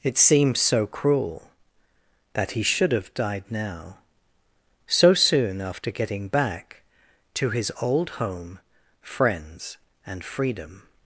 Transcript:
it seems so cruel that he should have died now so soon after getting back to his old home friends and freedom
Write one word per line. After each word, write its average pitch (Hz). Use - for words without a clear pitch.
it 127
seems 143
so 110
cruel 131
that 101
he 110
should -
have 107
died 104
now 95
so -
soon 113
after 95
getting 101
back 117
to 127
his 113
old 143
home 90
friends 85
and 92
freedom 98